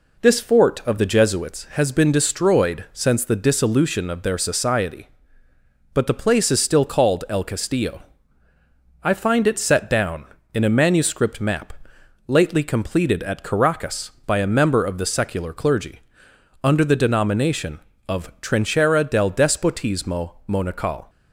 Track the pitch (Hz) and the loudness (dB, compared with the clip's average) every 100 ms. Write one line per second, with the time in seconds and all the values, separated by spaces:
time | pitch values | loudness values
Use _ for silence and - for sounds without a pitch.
0 | _ _ 233 240 - 233 170 - - 104 | _ _ 4 4 2 4 4 2 -4 0
1 | 98 110 110 95 78 - - - 147 131 | 2 4 4 2 -6 -12 -8 -4 -2 2
2 | 151 147 - - 180 165 90 85 - - | 2 2 0 0 2 4 2 -2 -12 -4
3 | 131 117 - 107 131 139 117 117 160 - | 0 0 0 0 2 2 2 2 2 -2
4 | 87 87 95 90 - 82 120 123 90 67 | -6 -6 -4 -4 -4 -2 -2 -2 -2 -8
5 | - _ _ - _ _ _ _ _ - | -20 _ _ -20 _ _ _ _ _ -2
6 | - - 226 233 - 131 - 156 135 - | 0 -2 2 2 2 0 2 2 2 2
7 | 120 92 95 101 92 98 - 131 110 - | 2 2 -2 -4 -4 -8 -4 -2 -4 -6
8 | - _ _ _ _ _ _ _ _ _ | -20 _ _ _ _ _ _ _ _ _
9 | 170 190 220 233 208 220 - 143 - 113 | -2 0 0 2 2 0 2 2 2 0
10 | 92 80 69 - _ 113 110 117 160 175 | 0 -6 -14 -20 _ 0 2 4 4 2
11 | 147 - 113 - 104 90 - - - - | 0 -2 -2 -2 -4 -4 -8 -16 -18 -20
12 | - _ - 131 - 156 147 123 101 165 | -20 _ 0 2 2 0 -2 -4 -2 -2
13 | 165 92 98 95 - 101 143 165 82 - | 0 -2 -4 -10 -6 0 0 -2 -10 -10
14 | - _ - 101 98 113 151 120 92 92 | -12 _ -4 -2 0 2 2 2 0 -4
15 | 92 - 117 92 85 - 147 127 82 - | -4 -4 -4 -6 -8 -4 -2 -2 -4 -16
16 | _ _ _ _ _ _ 135 151 151 139 | _ _ _ _ _ _ 0 2 2 2
17 | 123 117 104 104 151 147 85 76 _ _ | 2 2 0 0 0 -2 -8 -12 _ _
18 | - 95 85 _ - 117 107 156 156 156 | -8 -8 -8 _ -2 -2 0 0 2 2
19 | 147 110 101 104 143 - 170 - 113 95 | 0 0 0 2 0 2 -2 -2 -4 -4
20 | - 87 85 - - 98 92 - 92 67 | -4 -6 -6 -10 -4 -2 -2 -4 -6 -6
21 | - _ _ | -14 _ _